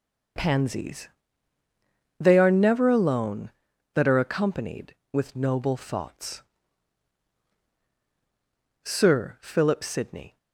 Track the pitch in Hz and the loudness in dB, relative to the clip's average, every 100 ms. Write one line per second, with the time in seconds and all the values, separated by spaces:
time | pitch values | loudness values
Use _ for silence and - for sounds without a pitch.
0 | _ _ _ - 170 139 135 104 - - | _ _ _ -4 0 0 0 -4 -10 -14
1 | - _ _ _ _ _ _ _ _ _ | -20 _ _ _ _ _ _ _ _ _
2 | _ _ 156 185 185 190 208 233 254 240 | _ _ 6 6 6 4 2 2 2 2
3 | 170 127 110 104 110 _ _ _ _ - | 2 0 -2 -6 -12 _ _ _ _ -2
4 | 139 131 127 - 202 190 104 - - _ | 2 2 0 -4 -4 -4 -10 -12 -16 _
5 | _ 139 135 131 135 131 135 131 - 107 | _ -6 -4 -4 -2 -2 -4 -6 -6 -8
6 | 73 _ - - _ _ _ _ _ _ | -8 _ -16 -16 _ _ _ _ _ _
7 | _ _ _ _ _ _ _ _ _ _ | _ _ _ _ _ _ _ _ _ _
8 | _ _ _ _ _ _ _ _ - - | _ _ _ _ _ _ _ _ -10 2
9 | 202 135 - - - - 151 - - - | 4 4 -2 -16 -6 0 0 -2 -6 -8
10 | 120 - - _ _ | -8 -12 -20 _ _